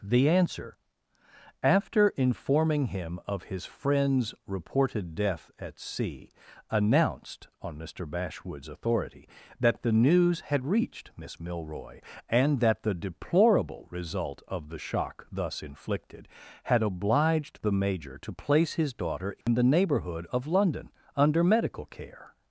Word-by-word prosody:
The 125 +7 +4
answer 175 +2 +1 0.9
after 205 +1 +5
informing 145 +2 +1
him 90 -4 -6
of 100 -2 -4
his 95 -3 -7
friend's 140 -4 +1
reported 100 -1 -2
death 95 -2 -2
at - - -10
sea - - -6 0.4
announced 105 -1 +1
(on 75 - -8
Mister 80 +2 -9
Bashwood's 75 -3 -7
authority) 110 +7 -3 0.3
that 120 0 +2
the 120 - +1
news 170 +10 +5
had 140 -3 -2
reached 210 +10 -1
Miss - - -12
Milroy, 80 -7 -9 0.3
and 130 +3 +3
that 110 -2 +3
the 105 -3 -1
deplorable 90 -1 +2
result 85 -5 -5
of 85 -6 -7
the 80 -1 -9
shock - - -5
thus - - -4
inflicted 70 -1 -8 0.4
had 120 -2 +3
obliged 115 - +1
the 105 -2 0
major 95 -9 -2
to - - -10
place 150 +2 +2
his 155 -4 0
daughter 95 -1 -4
in 120 - -1
the 125 +1 +4
neighborhood 90 - +1
of 125 +3 -2
London, 185 0 +1 0.2
under 150 +4 +4
medical 220 +6 +2
care. - - -15
115 Hz, 135 wpm, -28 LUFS, 90-145 Hz, 0.9 s, after